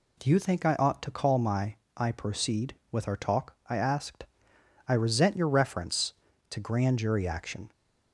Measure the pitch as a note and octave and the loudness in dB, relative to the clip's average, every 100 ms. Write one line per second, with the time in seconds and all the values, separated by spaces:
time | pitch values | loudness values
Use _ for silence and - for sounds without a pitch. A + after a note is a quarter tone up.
0 | _ _ C3 F#3 F#3+ F3+ D#3+ D3+ C#3 - | _ _ 2 2 4 0 2 2 2 0
1 | - - C#3+ C3 A#2 G2 G2+ - _ - | -10 -2 2 2 2 0 -2 -8 _ -4
2 | A#2 A2+ G#2 G2+ - G#2+ B2+ - _ A#2 | -4 -2 -6 -4 -2 -2 -4 -10 _ -4
3 | - G2 - A2 - _ - A#2 B2+ C#3+ | -4 -4 0 0 -2 _ -6 -2 0 -2
4 | - - - _ _ _ _ _ - B2 | -6 -16 -20 _ _ _ _ _ 0 2
5 | A2+ A2+ F#3 G3 D#3+ C#3 C3 F2 F2 - | 2 4 2 4 2 2 2 -2 -6 -4
6 | - _ _ _ _ - G2+ A#2 C3 B2+ | -6 _ _ _ _ -10 -2 0 2 2
7 | A2 G#2+ F2+ E2 - - - _ _ _ | 0 0 0 -4 -8 -14 -14 _ _ _
8 | _ | _